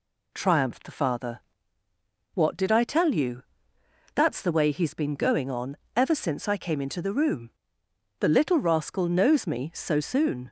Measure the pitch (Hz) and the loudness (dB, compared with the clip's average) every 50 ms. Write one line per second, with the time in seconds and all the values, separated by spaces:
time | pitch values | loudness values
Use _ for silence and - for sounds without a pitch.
0 | _ _ _ _ _ _ _ - - 196 170 151 135 123 - - - - - - | _ _ _ _ _ _ _ -2 2 4 4 4 2 0 -2 -8 -16 -20 -4 -2
1 | 147 131 123 117 - 120 117 - _ _ _ _ _ _ _ _ _ _ _ _ | 0 0 0 -2 -4 -6 -8 -8 _ _ _ _ _ _ _ _ _ _ _ _
2 | _ _ _ _ _ _ _ 190 156 156 - - 185 185 214 226 240 - - 311 | _ _ _ _ _ _ _ 0 0 0 0 -2 0 2 2 2 2 2 0 2
3 | 359 330 233 165 135 123 120 123 _ _ _ _ _ _ _ _ _ _ _ _ | 2 2 2 0 -2 -2 -4 -8 _ _ _ _ _ _ _ _ _ _ _ _
4 | _ _ _ - 302 - - - - 185 156 160 151 151 143 - 175 147 - - | _ _ _ 0 0 0 0 -2 -4 0 2 2 2 2 2 0 -2 -2 0 -2
5 | 151 147 147 - 226 247 247 165 127 139 131 120 123 135 139 _ _ _ _ 233 | -2 -2 -2 0 0 0 0 0 0 -2 -4 -4 -4 -6 -8 _ _ _ _ 0
6 | 262 - 320 - - 175 143 - - - 208 190 - 180 160 143 139 135 - 175 | 2 2 0 -2 0 -4 -4 -4 -4 -4 -4 -4 -2 -4 -2 -2 -2 -4 -6 -4
7 | 165 196 202 254 311 302 180 123 117 117 _ _ _ _ _ _ _ _ _ _ | -4 -4 -2 0 0 0 -2 -4 -8 -16 _ _ _ _ _ _ _ _ _ _
8 | _ _ _ _ - 139 156 247 302 - 370 302 185 170 160 156 - - - 196 | _ _ _ _ 2 4 4 4 4 4 2 2 2 2 2 0 0 -4 -4 -2
9 | 180 175 175 175 196 277 320 - - 185 135 123 131 165 - - - - 160 151 | -2 0 2 2 4 4 2 2 0 -2 -4 -4 -6 -8 -10 -12 -4 -2 0 0
10 | - - - 269 311 269 135 127 123 117 | 0 0 0 0 0 0 -2 -4 -8 -10